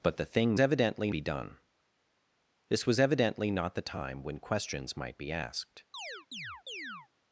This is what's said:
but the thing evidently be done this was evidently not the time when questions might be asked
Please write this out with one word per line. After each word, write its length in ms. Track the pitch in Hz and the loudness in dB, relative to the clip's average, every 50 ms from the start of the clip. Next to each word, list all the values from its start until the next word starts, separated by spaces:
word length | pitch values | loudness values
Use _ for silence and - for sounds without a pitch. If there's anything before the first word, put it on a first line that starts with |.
| - | 4
but 140 | 85 - | 2 2
the 80 | - 78 | 2 -4
thing 300 | - - 120 117 117 110 110 | 2 2 4 4 6 6 6
evidently 500 | 135 135 151 131 120 107 - - 107 107 | 6 6 6 4 4 2 2 0 -2 0
be 120 | 90 76 | 0 0
done 360 | 73 82 76 67 57 50 - - _ _ _ _ _ _ _ _ _ _ _ _ _ _ _ _ _ _ _ _ _ _ | -2 -2 -2 -4 -6 -8 -12 -18 _ _ _ _ _ _ _ _ _ _ _ _ _ _ _ _ _ _ _ _ _ _
this 160 | - 110 - | 0 2 4
was 140 | 131 117 107 | 2 6 6
evidently 500 | 135 135 147 131 120 107 - - 107 104 | 6 6 6 4 4 2 2 0 0 2
not 260 | 101 92 85 85 - | 2 2 0 0 -2
the 60 | - | -4
time 420 | - - - 92 69 65 67 69 67 | -6 -6 -6 -6 -6 -6 -8 -6 -6
when 160 | 71 73 73 | -6 -8 -8
questions 580 | - - 110 104 - - - 69 65 60 - | -4 -2 -2 -2 -2 -4 -6 -6 -6 -6 -6
might 200 | 71 67 60 58 | -6 -8 -8 -8
be 140 | - 71 71 | -8 -6 -6
asked 520 | 80 82 69 58 - - - _ _ - _ _ - 1047 762 622 494 381 320 _ - - - 1077 - 932 _ - 427 370 302 254 - 1077 932 _ _ _ _ _ | -4 -4 -6 -6 -8 -10 -12 _ _ -20 _ _ -14 -14 -12 -12 -12 -14 -14 _ -12 -12 -10 -12 -14 -14 _ -12 -12 -10 -10 -10 -12 -14 -16 _ _ _ _ _